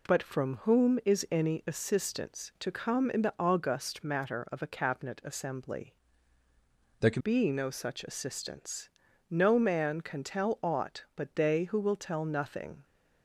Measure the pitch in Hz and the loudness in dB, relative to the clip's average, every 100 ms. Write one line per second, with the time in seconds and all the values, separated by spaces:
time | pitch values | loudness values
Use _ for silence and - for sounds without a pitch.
0 | - 175 - 156 135 131 214 233 247 254 | 4 2 2 -2 -2 -2 4 6 6 4
1 | 202 202 - 165 160 160 - 160 - 196 | 2 2 2 2 2 0 -4 -6 0 0
2 | - - 92 - - _ 190 - - 247 | 0 -6 -8 -10 -14 _ -6 -4 -2 2
3 | 262 220 214 - 175 185 151 127 - - | 2 2 0 2 2 2 2 -2 -4 -8
4 | 151 139 135 117 - 135 151 - 135 127 | -2 -2 -2 -6 -6 -8 -8 -2 0 0
5 | 135 117 - - 139 131 127 - - _ | -6 -8 -10 -8 -6 -8 -6 -8 -8 _
6 | _ _ _ _ _ _ _ _ _ _ | _ _ _ _ _ _ _ _ _ _
7 | 113 127 214 247 196 135 135 - 127 - | 4 4 0 2 2 2 -2 -4 -6 -8
8 | - - 131 - - 71 - - - _ | -10 -8 -8 -8 -10 -12 -10 -12 -12 _
9 | _ _ _ 165 190 240 226 170 151 156 | _ _ _ 2 4 6 4 2 0 -2
10 | - 143 135 196 202 - 170 143 - - | -6 -8 -6 -2 -2 0 0 0 -2 -8
11 | - - 143 - 151 156 180 214 202 202 | -16 -8 -4 2 2 2 0 0 0 -2
12 | - 160 156 151 143 - 76 - - _ | -4 -4 -2 -2 -4 -8 -10 -14 -20 _
13 | _ _ | _ _